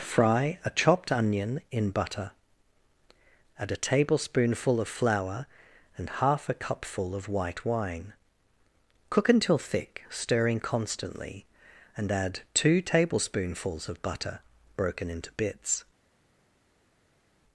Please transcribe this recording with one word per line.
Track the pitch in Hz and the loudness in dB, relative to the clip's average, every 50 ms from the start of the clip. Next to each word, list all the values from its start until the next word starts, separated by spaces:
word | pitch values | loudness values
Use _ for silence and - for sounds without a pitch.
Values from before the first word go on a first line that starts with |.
Fry | - - - - 117 110 113 120 139 151 180 - - | -10 2 4 6 6 6 6 4 2 0 -4 -4 -6
a | - | -4
chopped | - - - 156 175 175 - - | -2 4 6 6 4 4 2 -2
onion | 139 120 113 107 104 101 101 110 123 156 - _ | 0 2 2 2 2 0 0 -2 -4 -6 -6 _
in | - 117 107 98 | -2 -2 0 0
butter, | 95 107 95 - - - 98 101 _ _ _ _ _ _ _ _ _ _ _ _ _ _ _ _ - _ _ _ _ _ _ _ _ | 0 -2 -4 -2 -4 -8 -8 -8 _ _ _ _ _ _ _ _ _ _ _ _ _ _ _ _ -20 _ _ _ _ _ _ _ _
add | - 117 101 | -8 -4 -4
a | 101 | -4
tablespoonful | - - - 131 139 147 - 156 143 - - - 131 120 120 117 - - 139 123 113 | -4 0 0 2 2 4 4 2 0 0 0 2 2 4 4 2 2 2 2 2 2
of | 104 | 0
flour | - - - 123 117 107 101 95 92 98 113 139 - - - - - - - _ _ _ | -4 -2 0 2 2 2 2 0 -4 -6 -8 -10 -12 -16 -20 -20 -20 -20 -20 _ _ _
and | - 92 - | -8 -8 -8
half | - - 131 135 147 143 - - | -2 2 2 2 2 2 0 -6
a | 127 | -6
cupful | - - - 123 - - - - - 95 90 95 | -6 -4 -6 -6 -6 -6 -8 -4 -4 -4 -4 -4
of | 98 95 104 | -6 -6 -2
white | 101 101 92 87 - - - | -2 -2 -2 -2 -4 -4 -2
wine. | 117 117 113 107 92 85 85 87 104 - _ _ _ _ _ _ _ _ _ _ _ _ _ _ _ _ _ _ _ | -2 -2 0 -2 -4 -6 -8 -10 -12 -16 _ _ _ _ _ _ _ _ _ _ _ _ _ _ _ _ _ _ _
Cook | - - - - | 0 2 4 6
until | 240 226 - - 170 135 | 4 4 6 4 2 2
thick, | - - - 101 - _ _ - - - | 2 -2 -4 -4 -4 _ _ -20 -16 -12
stirring | - - - - 123 117 117 117 117 110 | -12 -10 -2 0 2 2 2 2 0 -2
constantly, | - - - 117 110 - - - - 90 - - - - - 98 - _ _ _ - - - - - _ _ | -2 -2 -2 -2 -2 -4 -6 -8 -8 -10 -8 -10 -12 -12 -12 -14 -18 _ _ _ -20 -20 -20 -20 -20 _ _
and | - 107 95 | -6 -2 0
add | 101 98 95 92 92 - - _ _ | 0 0 0 -2 -4 -8 -14 _ _
two | - - 151 165 185 | 2 4 6 4 4
tablespoonfuls | 180 - - 165 170 165 - 107 - - - 107 92 90 87 - - 98 82 80 - - | 2 2 2 2 4 4 0 -2 -2 -2 -2 -2 -2 -2 -4 -4 -6 -6 -6 -6 -8 -8
of | 85 - | -8 -6
butter, | - 95 90 - - - - - - - _ _ _ _ _ | -4 -6 -4 -4 -8 -8 -10 -12 -18 -20 _ _ _ _ _
broken | - 98 87 - - 95 85 | -2 -2 -2 -2 -4 -6 -6
into | 85 82 - - _ | -6 -8 -10 -10 _
bits. | - 110 101 - - - - - - - _ _ _ _ _ _ _ _ _ _ _ _ _ _ _ _ _ _ _ _ _ _ _ _ _ _ _ _ _ _ _ _ _ | -4 -4 -4 -4 -6 -4 -4 -4 -4 -6 _ _ _ _ _ _ _ _ _ _ _ _ _ _ _ _ _ _ _ _ _ _ _ _ _ _ _ _ _ _ _ _ _